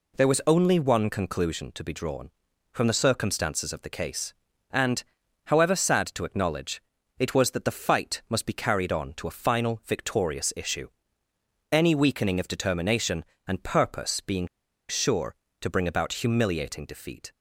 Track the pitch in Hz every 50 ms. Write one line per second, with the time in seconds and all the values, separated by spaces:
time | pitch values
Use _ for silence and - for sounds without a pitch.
0 | _ _ _ - 135 135 131 - - 151 160 170 180 180 185 170 139 135 120 113
1 | 107 107 - 104 92 - - 95 87 82 76 - 69 62 - - 80 - 78 -
2 | 85 78 71 62 64 - _ _ _ _ _ _ _ _ _ - 120 117 113 -
3 | - 139 123 - - 101 - - - 78 71 - - 76 78 - - - - -
4 | 87 71 - - - - _ _ _ _ _ _ _ _ - 131 131 123 123 -
5 | - _ _ _ _ _ _ _ _ - 151 156 165 170 190 170 - - 147 107
6 | 92 - _ - 90 78 _ 101 95 85 76 67 69 - - - _ _ _ _
7 | _ _ _ _ 131 123 - 135 127 - - 127 - - - - - - 160 110
8 | - _ - - _ _ 113 107 - - 104 - - 120 107 98 92 85 90 80
9 | 69 67 80 - - 82 - - - 131 117 117 117 117 117 110 _ - 110 -
10 | _ - - 110 92 80 71 69 - - - - - - - - 65 - _ _
11 | _ _ _ _ _ _ _ _ _ _ _ _ _ _ 147 156 170 170 160 139
12 | 147 143 - - 113 101 90 90 87 - 92 87 - 98 90 87 85 98 117 113
13 | - - 90 80 - _ _ _ _ - 95 - _ - - 165 131 - - -
14 | - - - - _ - 98 92 90 87 _ _ _ _ _ _ _ - - -
15 | - 147 113 85 64 - - _ _ _ _ _ - 95 - 95 90 85 82 90
16 | 82 - - - - 117 117 117 117 98 87 78 71 67 - - 73 - 67 -
17 | - - 62 62 - - _ _